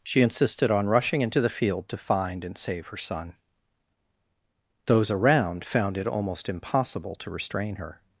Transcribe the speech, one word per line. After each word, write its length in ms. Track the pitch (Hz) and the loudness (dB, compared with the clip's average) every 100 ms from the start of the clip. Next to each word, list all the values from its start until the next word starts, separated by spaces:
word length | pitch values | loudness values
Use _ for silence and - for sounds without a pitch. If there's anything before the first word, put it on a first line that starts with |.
She 180 | - 135 | 2 4
insisted 500 | 120 - 139 - 120 | 4 4 0 2 2
on 160 | 101 101 | 2 4
rushing 340 | 117 - 151 | 4 4 0
into 200 | 117 147 | 0 2
the 80 | 117 | 0
field 380 | - 107 92 - | 0 -2 -2 -6
to 80 | 101 | -10
find 460 | - 98 92 90 | 0 0 0 -6
and 140 | 90 95 | -8 -4
save 300 | - 87 - | -4 -4 -8
her 100 | - | -8
son. 380 | - 82 85 - _ _ _ _ _ _ _ _ _ _ _ _ _ _ - | -6 -6 -8 -14 _ _ _ _ _ _ _ _ _ _ _ _ _ _ 2
Those 240 | 113 110 | 4 4
around 520 | 98 120 151 90 87 | 2 4 4 2 -6
found 340 | - 120 101 95 | -2 0 0 -2
it 100 | 104 | -2
almost 420 | 110 101 90 - | -2 -4 -4 -6
impossible 680 | 90 - 135 127 98 90 | -8 -2 0 0 -4 -8
to 140 | - - | -10 -10
restrain 460 | 85 - 101 104 | -8 -6 -4 -4
her. 260 | 98 82 - _ _ | -6 -10 -14 _ _